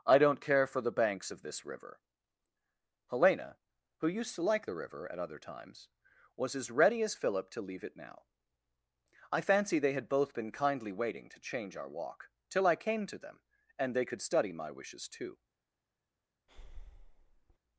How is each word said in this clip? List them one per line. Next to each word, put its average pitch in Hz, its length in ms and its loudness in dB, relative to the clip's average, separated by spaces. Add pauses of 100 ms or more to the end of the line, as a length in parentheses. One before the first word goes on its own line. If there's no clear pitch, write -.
"I 127 120 10
don't 143 240 8
care 139 240 4
for 131 160 -4
the 117 100 0
banks 101 380 2
of 92 140 -10
this 76 200 -10
river." 65 380 -12 (1080)
Helena, 131 480 4 (380)
who 160 100 0
used 214 260 -2
to - 80 -6
like 214 240 0
the 92 120 -6
river 76 360 -8
at 87 80 -8
other 76 220 -6
times, - 480 -16 (480)
was 123 180 -4
as 131 160 -6
ready 202 320 6
as 208 140 -4
Philip 98 340 -2
to 117 100 -6
leave 92 220 -8
it - 140 -10
now. 60 280 -18 (1080)
I 156 80 2
fancy 196 400 2
they 135 140 2
had 127 140 -4
both 139 280 2
been 110 160 -4
kindly 131 420 -2
waiting 92 360 -4
to - 120 -20
change 101 340 -8
our 71 140 -8
walk, 73 400 -10 (220)
till 190 160 2
I 170 80 6
came 214 320 -4
to - 100 -12
them, - 240 -16 (380)
and 131 160 -2
they 127 100 2
could 117 160 -8
study 127 320 0
my 78 180 -8
wishes - 380 -14
too. - 300 -12 (2500)